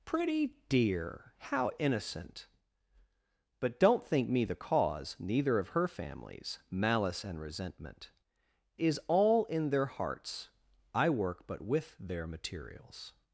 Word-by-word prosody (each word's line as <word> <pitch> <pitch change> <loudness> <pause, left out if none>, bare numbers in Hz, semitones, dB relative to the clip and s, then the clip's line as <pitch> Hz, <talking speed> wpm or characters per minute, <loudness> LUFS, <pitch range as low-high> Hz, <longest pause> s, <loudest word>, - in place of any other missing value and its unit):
Pretty 310 -4 0
dear! 100 -10 +1
how - - -1
innocent! 130 -9 -2 1.1
But 125 -1 -2
don't 230 +5 +7
think 135 -7 +1
me 125 -1 +3
the 110 - -3
cause - - 0
neither 125 +7 +2
of - - -4
her 170 +1 +2
family's 75 - -9
malice 100 -2 +1
and 90 -6 -8
resentment. 80 +3 -10 0.7
Is 160 -3 +2
all 210 +6 +6
in 160 -2 -1
their 135 -1 +3
hearts. 130 - -6 0.4
I 155 - +5
work 95 - -1
but - - -8
with 155 +8 -2
their 90 -3 -6
materials. 80 0 -10
125 Hz, 125 wpm, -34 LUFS, -, 1.1 s, don't